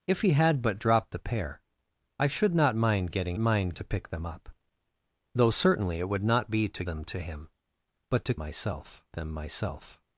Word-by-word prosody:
If 190 Hz, 0 st, +1 dB
he 200 Hz, -, +4 dB
had 160 Hz, -2 st, +4 dB
but 110 Hz, -4 st, 0 dB
dropped 115 Hz, -1 st, +3 dB
the -, -, -7 dB
pair, 90 Hz, -, -5 dB, 0.6 s
I 145 Hz, -, +4 dB
should 175 Hz, +6 st, +1 dB
not 145 Hz, -7 st, +4 dB
mind 105 Hz, -6 st, +1 dB
getting 90 Hz, +1 st, -3 dB
mind 105 Hz, -6 st, +1 dB
to -, -, -8 dB
pick -, -, -6 dB
them 85 Hz, 0 st, -6 dB
up 85 Hz, +1 st, -11 dB, 0.8 s
though 120 Hz, -2 st, +5 dB
certainly 105 Hz, -, +3 dB
it 90 Hz, +2 st, -3 dB
would 100 Hz, 0 st, -2 dB
not 115 Hz, +1 st, +2 dB
be 110 Hz, -1 st, +1 dB
to 90 Hz, -, -7 dB
them 80 Hz, -3 st, -6 dB
to 95 Hz, -, -4 dB
him, 80 Hz, -2 st, -10 dB, 0.6 s
but -, -, 0 dB
to -, -, +1 dB
myself 75 Hz, -1 st, -4 dB
them 80 Hz, -2 st, -7 dB
myself." 75 Hz, -1 st, -4 dB
105 Hz, 190 wpm, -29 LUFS, 85-120 Hz, 0.8 s, though